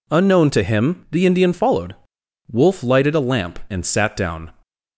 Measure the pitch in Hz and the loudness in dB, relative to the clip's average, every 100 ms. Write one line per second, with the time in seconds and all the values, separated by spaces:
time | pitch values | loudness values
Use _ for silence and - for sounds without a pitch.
0 | _ 151 196 185 151 127 95 107 127 180 | _ 0 4 4 4 2 0 0 0 -4
1 | _ 156 185 180 180 175 240 147 87 - | _ 0 2 2 0 0 -2 -2 -6 -18
2 | _ _ _ _ - 113 170 190 123 131 | _ _ _ _ -6 2 2 2 0 2
3 | 139 156 127 131 87 - - 95 82 110 | 2 0 -2 -4 -4 -10 -10 -8 -4 -2
4 | 107 - 90 82 80 - _ _ _ | -2 -4 -6 -6 -14 -20 _ _ _